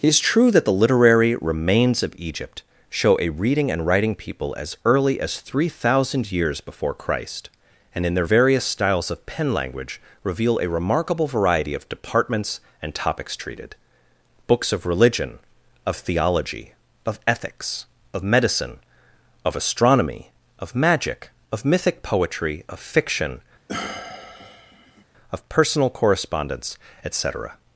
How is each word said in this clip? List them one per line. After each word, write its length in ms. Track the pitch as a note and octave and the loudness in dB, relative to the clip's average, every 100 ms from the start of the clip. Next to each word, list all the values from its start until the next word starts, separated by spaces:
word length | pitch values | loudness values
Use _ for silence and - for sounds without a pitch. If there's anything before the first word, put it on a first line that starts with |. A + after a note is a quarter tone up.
It 60 | D3+ | 4
is 120 | D3+ | 2
true 300 | - A3 B3 | 2 4 6
that 160 | G3 | 6
the 80 | - | 4
literary 640 | F#2+ A2+ B2+ A#2+ A#2 A#2 A#2 | 2 4 6 8 8 4 2
remains 600 | D#2 D#2+ E2+ G#2+ B2 A#2 | -2 0 2 4 4 2
of 140 | F#2 - | -4 -6
Egypt 460 | E2+ - - - _ _ _ | -8 -8 -12 -14 _ _ _
show 300 | - A2+ F#2+ | 0 2 4
a 100 | E2+ | 2
reading 400 | D2+ G#2+ C#3+ C#3+ | 0 0 0 0
and 160 | E2 | 0
writing 300 | E2 F#2+ A2 | 2 2 2
people 400 | G#2 - - C#2+ - | -4 -10 -8 -6 -6
as 180 | D#2 - | -10 -2
early 360 | A2+ C3+ C3+ C3+ | 2 4 2 0
as 200 | - - | -4 -8
three 300 | - C3+ E3 | -6 -2 -2
thousand 600 | - A#2 C3+ C3 C#3 G#2+ | 0 2 2 2 -2 -2
years 280 | F2+ E2 C#2+ | 0 -2 -2
before 360 | - - D2 | -12 -6 -6
Christ, 560 | C#2 - C2+ A#1 - - _ _ _ _ | -4 -4 -4 -4 -14 -18 _ _ _ _
and 100 | F2+ | -4
in 120 | F2 | -2
their 100 | F2+ | 0
various 400 | E2+ G#2+ C3 C3 | 4 4 6 2
styles 480 | - - G2 F#2 - | -2 -2 0 0 -2
of 140 | E2+ | -8
pen 280 | - - D3+ | -8 -4 -2
language 480 | F#2 C2 C2 C2 - - _ | -2 -4 -8 -12 -14 -18 _
reveal 340 | G2 F2 A#2 A#2 | -8 -2 0 0
a 100 | F2 | -2
remarkable 580 | E2+ F2+ C3 E3+ E3 D3 | -2 0 0 -2 -4 -2
variety 460 | B2 F#2+ E2 D2 | 0 2 2 -2
of 160 | C#2+ - | -6 -8
departments 720 | - - A#2 A#2+ A2 G2+ - _ _ | -14 -2 0 0 -4 -4 -10 _ _
and 140 | D#2+ | -10
topics 400 | - D#2+ - - | -4 -4 -4 -10
treated, 400 | - - - - - _ _ _ _ _ _ - | -12 -12 -12 -16 -20 _ _ _ _ _ _ 0
books 240 | A#2+ - | 0 0
of 140 | F#2+ | -4
religion, 540 | F2 F2 A#2+ - C2+ A1 _ _ _ _ | -2 4 4 4 -8 -10 _ _ _ _
of 120 | - F2 | -8 -6
theology, 760 | - E2 E2 F2 D2 A1 A1 _ _ _ | -2 0 2 0 -2 -10 -14 _ _ _
of 140 | - G#2+ - | -8 -2 -2
ethics, 580 | A#2 - _ - - - _ _ | -2 -6 _ -12 -12 -14 _ _
of 120 | G2 | -6
medicine, 540 | G2 A#2+ A#2 - B1+ - _ _ _ _ _ _ | 2 2 2 -2 -6 -10 _ _ _ _ _ _
of 120 | - D#2+ | -4 -2
astronomy, 720 | - - A#2+ C3 D#2 G#1+ - _ _ _ | -6 2 6 6 2 -6 -18 _ _ _
of 160 | F#2 | -8
magic, 560 | A#2+ D#3+ E3 - A#1+ - _ _ | 0 0 0 -2 -8 -14 _ _
of 140 | G#2 | -4
mythic 380 | C3+ F3+ F#3 - | 0 2 0 -2
poetry, 640 | - G2+ F2 - D#2+ D#2 - | -2 0 0 -2 -6 -6 -12
of 100 | - | -16
fiction, 600 | - - - - C#2+ C2+ _ _ _ - - - - - - - - - - - _ _ _ _ _ | -2 -2 0 -4 -4 -8 _ _ _ -10 -8 -12 -14 -18 -18 -20 -20 -20 -20 -20 _ _ _ _ _
of 160 | - _ | -12 _
personal 400 | - D3+ D3+ C3 | 0 2 2 -2
correspondence, 880 | - A2 F#2 - D#2+ C#2+ C2 - - - - | 2 2 2 -2 -6 -4 -6 -10 -14 -20 -12
et 100 | - | -8
cetera. 420 | - D2 - A1 - _ | -4 -6 -6 -12 -14 _